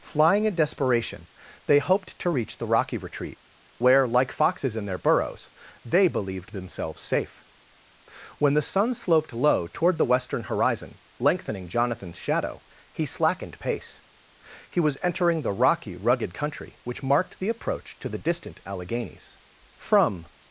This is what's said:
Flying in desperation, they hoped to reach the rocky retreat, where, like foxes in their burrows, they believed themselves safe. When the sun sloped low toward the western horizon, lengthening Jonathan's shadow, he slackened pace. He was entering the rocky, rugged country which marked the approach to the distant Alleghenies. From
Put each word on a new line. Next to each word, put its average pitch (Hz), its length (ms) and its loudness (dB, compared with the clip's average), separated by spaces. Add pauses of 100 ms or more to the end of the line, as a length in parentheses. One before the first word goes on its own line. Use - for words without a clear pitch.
Flying 180 440 2
in 208 100 0
desperation, 127 720 0 (400)
they 147 100 6
hoped 180 400 0
to 175 140 -2
reach 127 260 -2
the 117 100 -6
rocky 113 300 2
retreat, 95 420 -8 (380)
where, 127 320 6
like 123 240 2
foxes 151 420 0
in 104 120 -4
their 92 160 -4
burrows, 113 480 2 (340)
they 175 240 4
believed 95 460 -4
themselves 92 480 -6
safe. - 420 -4 (960)
When 143 160 2
the 147 80 4
sun 226 320 0
sloped 160 400 0
low 117 340 2
toward 170 300 0
the 143 100 2
western 123 360 0
horizon, 113 560 -2 (180)
lengthening 117 500 0
Jonathan's 117 480 -2
shadow, 143 480 -4 (300)
he 160 100 -2
slackened 156 560 -2
pace. - 440 -6 (680)
He - 80 -2
was 151 240 2
entering 170 400 0
the 101 160 -2
rocky, 123 380 2
rugged 110 400 0
country - 500 -6
which 120 180 -6
marked 139 360 0
the 190 100 -2
approach - 520 -6
to 120 100 -6
the 104 80 -4
distant 98 480 -4
Alleghenies. 95 720 -8 (380)
From 113 520 2 (220)